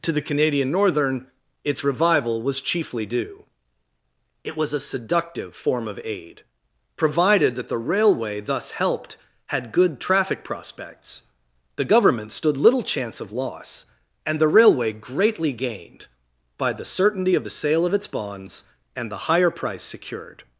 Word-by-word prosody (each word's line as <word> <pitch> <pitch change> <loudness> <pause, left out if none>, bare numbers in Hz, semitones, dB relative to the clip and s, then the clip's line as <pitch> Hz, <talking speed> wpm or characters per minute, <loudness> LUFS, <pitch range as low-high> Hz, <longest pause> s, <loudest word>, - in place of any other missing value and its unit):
To 165 - +2
the 150 -1 -1
Canadian 145 -2 +1
Northern 150 -9 +1 0.4
its 145 -2 0
revival 140 -5 +2
was 135 +2 0
chiefly 135 -7 -1
due. 120 +4 -5 1.0
It 160 - -7
was 155 -1 -1
a 145 - -1
seductive 140 - -1
form 120 +3 -2
of 105 -2 -8
aid: 100 -6 -9 0.6
provided 170 -1 +3
that 125 - -6
the - - -2
railway 115 - +1
thus 105 - -2
helped - - -3 0.3
had 115 - -4
good 175 -8 +2
traffic 190 0 +1
prospects, - - -9 0.5
the - - -1
government 125 - +4
stood 150 +3 +1
little 240 - +5
chance 120 - -1
of 105 - -10
loss 130 +2 -5 0.4
and 155 0 -1
the 155 - +5
railway 140 - +6
greatly 155 - -1
gained 120 -3 -8 0.5
by - - 0
the - - -9
certainty 185 -2 +3
of 115 - +1
the 105 - -7
sale 155 - +3
of 180 - -1
its 205 0 +1
bonds 100 -2 -7 0.3
and 115 -2 -5
the 110 +9 -3
higher 175 +1 +5
price - - -4
secured. - - -4
145 Hz, 150 wpm, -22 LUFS, 115-170 Hz, 1.0 s, railway